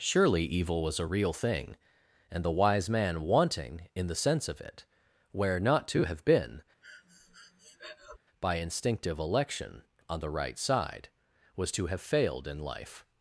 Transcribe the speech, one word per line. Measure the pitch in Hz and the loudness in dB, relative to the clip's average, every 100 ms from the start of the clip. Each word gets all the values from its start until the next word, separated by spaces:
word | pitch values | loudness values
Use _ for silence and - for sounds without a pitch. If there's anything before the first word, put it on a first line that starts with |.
Surely | - 180 190 87 | 2 4 6 4
evil | 82 90 85 82 | 2 0 2 0
was | 80 78 | 0 -2
a | |
real | 82 98 101 | -2 2 0
thing, | 78 117 85 - - _ _ _ _ _ | 0 0 -2 -6 -16 _ _ _ _ _
and | 87 | -2
the | 85 82 | 0 4
wise | 101 101 92 | 6 4 2
man | 113 98 82 | 2 2 0
wanting | 78 123 175 - 65 82 87 | 4 4 4 0 -8 -12 -10
in | 92 90 | -4 -4
the | 82 | 0
sense | 139 156 - | 0 0 -2
of | 85 | -8
it, | - - - _ _ _ _ | -12 -16 -20 _ _ _ _
where, | 95 98 92 | -2 0 2
not | 107 147 - | 2 2 2
to | - 82 | 0 0
have | 80 | 0
been, | - 156 60 62 _ _ - - _ - _ - - _ - _ - - - - _ _ | 4 4 2 -12 _ _ -20 -20 _ -20 _ -20 -20 _ -20 _ -18 -18 -18 -20 _ _
by | 92 85 | -2 -2
instinctive | 85 - 123 110 90 78 | -4 -2 -2 -2 -2 -4
election, | 78 113 143 - 50 - _ _ - | 0 0 0 -6 -10 -12 _ _ -8
on | 82 | -4
the | 78 | -2
right | 76 67 62 | -2 -4 -4
side, | - 131 - - - _ _ _ _ | 0 0 0 -8 -18 _ _ _ _
was | - 90 | -6 -4
to | - 85 | -2 -2
have | 90 | -4
failed | - 151 107 65 67 | 0 0 2 -2 -8
in | 71 | -8
life. | 73 55 55 - _ _ | -8 -8 -12 -18 _ _